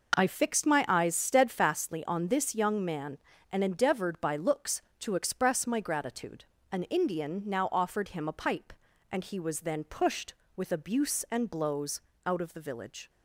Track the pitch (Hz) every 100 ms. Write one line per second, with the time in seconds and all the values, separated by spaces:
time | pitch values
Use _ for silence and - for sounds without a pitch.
0 | _ - 185 - 302 - 302 294 - 180
1 | 170 - - 262 254 - 170 160 - 165
2 | - 170 175 269 - 214 208 214 180 151
3 | 143 143 _ - _ 190 196 175 254 277
4 | 180 165 151 147 185 - - - _ _
5 | - 175 - - - 254 247 233 185 151
6 | 135 - 120 - - _ _ 185 170 349
7 | 330 160 147 185 208 190 190 - 180 208
8 | 196 175 156 - 302 196 - - _ _
9 | _ 190 - 196 160 151 165 156 151 -
10 | 359 - - - _ - 185 165 170 247
11 | 294 - - 233 233 160 151 147 147 -
12 | _ _ 180 180 170 170 151 117 101 -
13 | - _